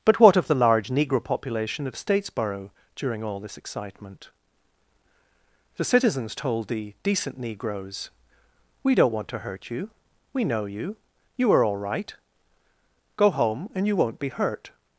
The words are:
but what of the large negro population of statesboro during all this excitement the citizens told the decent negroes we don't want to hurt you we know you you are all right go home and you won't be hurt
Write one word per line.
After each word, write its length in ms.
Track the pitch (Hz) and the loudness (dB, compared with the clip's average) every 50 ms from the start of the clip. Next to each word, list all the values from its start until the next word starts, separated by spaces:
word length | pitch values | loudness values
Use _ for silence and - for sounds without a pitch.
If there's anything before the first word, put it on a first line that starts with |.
| _ | _
but 160 | 220 208 - | 4 6 10
what 160 | 233 202 170 | 10 10 10
of 120 | 185 - | 8 0
the 80 | - 151 | 2 2
large 340 | 131 123 117 113 113 104 107 | 4 6 6 4 4 2 0
negro 340 | 127 139 151 131 135 117 - | 0 0 0 2 0 -2 0
population 640 | - 131 120 - 135 117 110 110 107 - - 143 | -2 -6 -6 -4 -6 -4 -4 -4 -4 -6 -6 -6
of 80 | 131 - | -8 -8
statesboro 760 | - - - 196 202 196 - _ 127 113 104 98 101 98 101 _ _ _ _ _ | -8 -2 0 0 0 0 -4 _ -2 -2 -2 -4 -6 -8 -12 _ _ _ _ _
during 280 | - - 131 117 107 110 | -6 -6 -4 -4 -4 -6
all 160 | 107 101 98 | -6 -6 -8
this 180 | 101 101 - | -10 -12 -14
excitement 720 | - _ - - 113 104 98 95 - 104 98 98 - - - _ _ _ _ _ _ _ _ _ _ _ _ _ _ _ _ _ _ _ _ _ _ _ _ _ _ _ _ _ | -14 _ -10 -10 -10 -10 -10 -12 -14 -16 -16 -16 -18 -20 -20 _ _ _ _ _ _ _ _ _ _ _ _ _ _ _ _ _ _ _ _ _ _ _ _ _ _ _ _ _
the 80 | - 160 | -6 -2
citizens 500 | - - 247 254 220 139 131 117 107 - | 2 2 2 2 2 0 -2 -6 -6 -10
told 340 | - - 139 117 113 110 - | -6 -4 -2 -2 -2 -4 -4
the 260 | 120 110 107 104 101 _ _ | -6 -6 -6 -10 -14 _ _
decent 340 | 196 208 - - 135 127 131 | -2 -2 -2 -4 -8 -8 -8
negroes 720 | 123 117 107 101 - 110 104 98 95 98 95 - - - _ _ _ _ _ _ _ _ _ _ _ _ _ _ | -8 -8 -8 -6 -6 -6 -4 -6 -8 -10 -12 -12 -14 -14 _ _ _ _ _ _ _ _ _ _ _ _ _ _
we 120 | _ 262 262 | _ 0 4
don't 180 | 202 147 120 | 4 4 4
want 160 | 110 107 104 - | 2 -2 -6 -6
to 120 | - 107 | -8 -8
hurt 300 | 104 110 95 95 - - | -8 -8 -10 -10 -10 -8
you 200 | 117 127 190 226 _ _ _ _ _ _ _ _ | -8 -6 -8 -8 _ _ _ _ _ _ _ _
we 120 | _ 269 233 | _ -4 -2
know 200 | 143 120 110 104 | 0 -2 -2 -4
you 320 | 101 101 104 120 185 220 _ _ _ _ _ _ _ _ | -6 -6 -6 -8 -8 -8 _ _ _ _ _ _ _ _
you 160 | - 254 233 | 0 2 4
are 120 | 175 139 120 | 4 4 4
all 140 | 107 101 101 | 2 0 -4
right 360 | 101 101 107 143 104 - - _ _ _ _ _ _ _ _ _ _ _ _ _ _ _ _ _ _ _ _ | -4 -4 -4 -6 -6 -10 -16 _ _ _ _ _ _ _ _ _ _ _ _ _ _ _ _ _ _ _ _
go 140 | - 208 208 | 2 2 4
home 380 | 139 139 127 110 110 123 175 - - | 4 4 0 0 0 -2 -8 -6 -4
and 120 | 185 196 | -2 -2
you 100 | 208 208 | 0 2
won't 240 | 185 135 113 104 - | 2 0 0 0 -4
be 100 | 143 135 | -6 -6
hurt 420 | - - 214 139 107 - - - _ _ _ _ _ | -2 -2 -2 -2 -2 -6 -12 -20 _ _ _ _ _